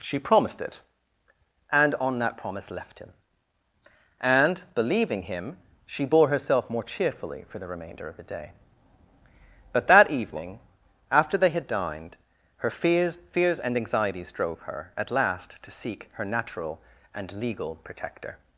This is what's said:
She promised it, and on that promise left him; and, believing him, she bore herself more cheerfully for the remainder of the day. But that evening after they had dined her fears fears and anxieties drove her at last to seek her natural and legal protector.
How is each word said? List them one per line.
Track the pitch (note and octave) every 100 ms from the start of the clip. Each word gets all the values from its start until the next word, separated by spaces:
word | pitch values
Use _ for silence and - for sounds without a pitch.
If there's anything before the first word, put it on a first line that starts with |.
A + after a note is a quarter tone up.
She | - C#3+
promised | - A3 A#2 -
it, | - - _ _ _ _ _ _ _ _ _
and | D3 D3
on | - C3 B2
that | A2+
promise | - G#2 G2 -
left | F2+ - -
him; | - - _ _ _ _ _ _ _ _ _ _
and, | B2+ C3 D3+ F3+ -
believing | - A#2 G#3 A3 G#2
him, | F2+ F2+ G2+ F3+ _ _
she | - -
bore | C#3 D#3+ D3
herself | C#3+ - C3 -
more | A#2
cheerfully | - - F3 - E2+ C#2+ -
for | G#2
the | F2+
remainder | F2 E2 - D#2+
of |
the | D#2+
day. | - F2+ D2+ - _ _ _ _ - _ - - - - -
But | B2 G2+
that | F#3+ G#3
evening | C#3 G#2 D2+ F2 G#2 - _ _ _ _
after | C#3 D#3+ F#3+
they | F3+
had | E3 C#3
dined | G#2+ E2+ D#2 E2 - _ _ _ _
her | A#2+
fears | - E3+ E3+ F3 E3 -
fears | F3 F3 D#3+
and | B2
anxieties | B2 G#2+ A2+ G#2 F2+ F2
drove | - E2+ D#2+
her | - C#2+ E2+ -
at | A2
last | B2+ A2 F2+ - -
to | -
seek | - A#2 G2+ -
her | -
natural | G2+ A#2 A2+ - D#2 D#2+ - - _
and | G2+ F#2
legal | G2+ A#2+ F#2 D#2+ E2
protector. | - - - - - - _